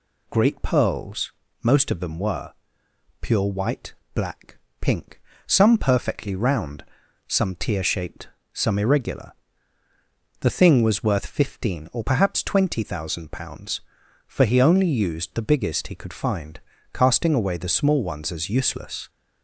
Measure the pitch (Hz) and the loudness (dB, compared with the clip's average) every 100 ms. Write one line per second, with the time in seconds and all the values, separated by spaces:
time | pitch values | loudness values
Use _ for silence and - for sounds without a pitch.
0 | _ _ _ 117 160 - - 160 107 71 | _ _ _ 0 0 0 0 2 2 0
1 | 50 107 - _ _ _ 113 139 - 87 | -6 -10 -10 _ _ _ 2 2 2 -4
2 | 85 80 104 80 73 _ _ _ _ _ | -4 -4 -2 -4 -8 _ _ _ _ _
3 | _ _ - 110 101 95 98 135 - - | _ _ 0 2 2 0 -2 -4 -10 -20
4 | _ - 92 - - - _ _ - 95 | _ -4 -4 -8 -20 -20 _ _ 0 0
5 | - - _ _ - - 214 226 - 127 | -4 -20 _ _ -4 4 6 6 4 2
6 | - - 104 92 120 135 76 73 - _ | 0 -6 -6 -2 0 0 -4 -10 -16 _
7 | _ _ _ - 98 90 - 98 90 - | _ _ _ -2 -2 -2 -2 -2 -2 -2
8 | 90 - - _ _ - - 101 107 143 | -6 -8 -20 _ _ -4 -2 0 2 2
9 | 113 - - _ _ _ _ _ _ _ | 0 -8 -12 _ _ _ _ _ _ _
10 | _ _ _ _ 127 - 180 135 110 101 | _ _ _ _ -2 6 6 8 4 2
11 | 107 101 - - 143 - 107 85 78 123 | 2 0 -2 -2 -2 0 -4 -4 -8 -6
12 | 110 131 196 - - 196 190 - 104 87 | -2 2 0 0 -2 0 0 -2 -4 -6
13 | 80 - 80 - 82 78 101 - - _ | -6 -8 -10 -12 -12 -12 -10 -10 -12 _
14 | _ _ _ - 113 123 139 190 185 127 | _ _ _ 0 2 6 4 4 2 0
15 | 95 80 - - 110 147 98 - - - | 0 -2 -6 -6 0 0 0 -4 -8 -12
16 | 92 - 131 95 76 78 _ _ _ - | -12 -6 -4 -4 -8 -16 _ _ _ 2
17 | 127 - 165 143 95 87 90 - 143 151 | 2 4 2 2 0 -2 -4 0 2 2
18 | 92 76 76 82 - 120 - - - - | 0 -6 -6 -8 -2 -2 -2 -6 -10 -12
19 | - _ _ _ | -14 _ _ _